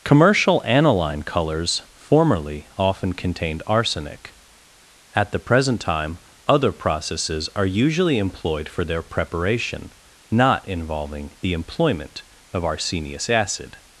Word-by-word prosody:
Commercial 170 +3 +7
aniline 110 - +3
colors 80 +1 -1
formerly 80 - +2
often 95 -1 0
contained 85 -3 -5
arsenic; 110 -9 -1 0.8
at - - +1
the - - -2
present 125 -2 +3
time 80 -2 -3 0.3
other - - +5
processes 80 0 -3
are 100 -1 +1
usually 145 - +2
employed 90 -6 -3
for 90 - -4
their 80 0 -3
preparation, 90 +7 -3 0.4
not 130 +4 +4
involving 75 -5 -7
the 95 -2 -1
employment 85 0 -2 0.3
of - - -3
arsenious 75 0 -3
acid. 110 -4 0
90 Hz, 110 wpm, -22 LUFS, 80-115 Hz, 0.8 s, Commercial